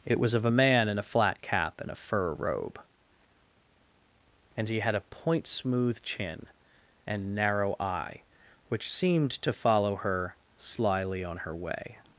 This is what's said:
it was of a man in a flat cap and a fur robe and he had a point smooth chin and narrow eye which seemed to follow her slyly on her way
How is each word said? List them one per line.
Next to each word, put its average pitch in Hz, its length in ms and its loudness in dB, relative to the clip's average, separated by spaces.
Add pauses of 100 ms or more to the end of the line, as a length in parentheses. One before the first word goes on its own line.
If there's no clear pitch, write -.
it - 140 0
was 120 140 2
of 113 120 0
a 117 60 4
man 123 380 6
in 104 100 0
a 101 60 -4
flat 107 380 2
cap 82 380 -2
and - 100 -8
a - 60 -8
fur 92 380 -2
robe - 460 -4 (1800)
and 110 120 -2
he 113 120 -2
had 107 160 0
a 98 60 0
point - 460 -2
smooth 123 560 0
chin - 420 -6 (600)
and 101 300 -4
narrow 104 440 2
eye 90 420 -4 (480)
which - 220 -4
seemed 165 400 2 (100)
to 120 120 0
follow 104 440 4
her 92 380 -2 (220)
slyly 95 680 0
on 85 140 -6
her 80 180 -8
way - 420 -8 (220)